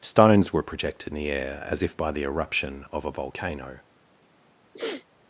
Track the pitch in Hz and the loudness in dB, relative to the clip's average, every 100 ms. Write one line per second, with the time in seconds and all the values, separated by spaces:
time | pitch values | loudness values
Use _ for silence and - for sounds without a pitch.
0 | - - 110 104 85 80 - 80 78 - | 4 8 10 8 6 0 -4 -6 -6 -6
1 | - 76 73 69 65 71 - 87 90 - | -10 -6 -4 -4 -6 -10 -6 -4 -4 -2
2 | 78 73 69 78 73 - 71 69 67 76 | -4 -2 -4 -4 -4 -4 -6 -10 -10 -8
3 | 73 69 67 - 92 73 65 65 _ _ | -8 -8 -10 -8 -8 -8 -12 -16 _ _
4 | _ _ _ _ _ _ _ 427 440 339 | _ _ _ _ _ _ _ -10 -8 -8
5 | _ _ | _ _